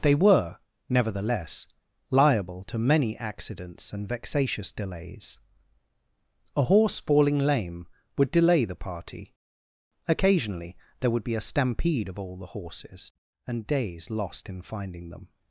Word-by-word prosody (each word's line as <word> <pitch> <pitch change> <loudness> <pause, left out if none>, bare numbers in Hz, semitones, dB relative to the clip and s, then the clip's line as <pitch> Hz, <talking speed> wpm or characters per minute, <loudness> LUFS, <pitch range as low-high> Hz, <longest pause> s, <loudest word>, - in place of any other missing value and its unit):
They 145 -2 +5
were, 170 - +5 0.3
nevertheless, 110 -6 0 0.4
liable 110 -10 +3
to 115 - -5
many 120 -1 +3
accidents 100 -6 -4
and 100 0 -6
vexatious 120 -3 0
delays. 90 -4 -7 1.2
A 145 - +3
horse 210 - +5
falling 145 -1 +4
lame 95 -12 -1 0.3
would 140 -1 +3
delay 170 -5 +5
the 90 - -8
party. 90 -3 -10 0.7
Occasionally 110 - +1 0.2
there 125 -2 +2
would 120 -2 -1
be 115 - -2
a 110 - -2
stampede 125 - +1
of 95 - -10
all 90 -2 -8
the 90 +2 -11
horses, 85 -5 -8 0.4
and 120 -3 -5
days 100 - -2
lost 105 -2 -3
in 95 -1 -9
finding 90 -4 -9
them. 85 - -16
110 Hz, 130 wpm, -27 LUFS, 95-140 Hz, 1.2 s, They